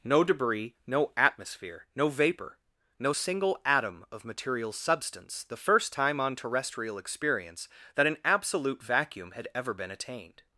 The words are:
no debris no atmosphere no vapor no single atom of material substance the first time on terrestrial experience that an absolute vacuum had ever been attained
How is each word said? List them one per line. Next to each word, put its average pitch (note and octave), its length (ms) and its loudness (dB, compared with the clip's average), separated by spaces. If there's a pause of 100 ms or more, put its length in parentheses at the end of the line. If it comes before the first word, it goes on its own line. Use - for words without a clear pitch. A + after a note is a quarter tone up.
no C#3+ 200 6
debris A#2+ 520 0 (120)
no C3+ 280 2
atmosphere F#2+ 720 0 (100)
no C#3+ 140 2
vapor D3 480 0 (400)
no C#3 160 0
single F#3+ 540 0
atom A2 460 2
of G#2+ 120 -12
material A2+ 480 -4
substance - 720 -4
the A#2 120 -10
first - 360 2
time C#3+ 280 0
on C3+ 160 0
terrestrial A#2 600 -4
experience F#2+ 720 -4 (260)
that C#3+ 120 4
an D#3 160 0
absolute D3+ 600 0
vacuum A#2+ 500 0
had A#2 220 -10
ever B2 180 -4
been F#2 180 -6
attained G2 520 -12 (160)